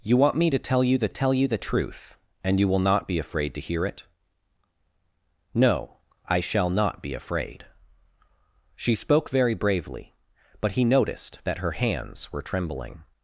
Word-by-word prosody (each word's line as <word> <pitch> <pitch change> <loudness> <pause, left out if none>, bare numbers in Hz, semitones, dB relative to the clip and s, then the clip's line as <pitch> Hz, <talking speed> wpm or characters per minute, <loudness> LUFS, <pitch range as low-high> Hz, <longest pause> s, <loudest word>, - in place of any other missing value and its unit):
"You 120 +4 +4
want 145 +3 +5
me 165 +2 +3
to 135 - +2
tell 130 -1 +2
you 130 +1 +4
the 110 -5 -1
tell 135 +4 +1
you 135 +1 +3
the 110 -5 -1
truth, - - -4 0.3
and 95 0 +2
you 100 0 +4
will 95 0 +2
not 95 +1 +2
be 85 -4 -1
afraid 75 -2 -3
to - - -6
hear 85 +2 -2
it?" - - -8 1.5
"No, - - +2 0.3
I 90 - +2
shall 90 0 +1
not 105 +2 0
be 70 -1 -5
afraid." - - -6 1.1
She 120 -2 +1
spoke 150 +8 +3
very 125 -3 +3
bravely, 100 -7 -3 0.4
but 105 -2 0
he 125 +5 +2
noticed 130 +3 +1
that - - -3
her - - -2
hands - - -2
were - - -6
trembling. 80 -10 -6
105 Hz, 170 wpm, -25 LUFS, 90-130 Hz, 1.5 s, want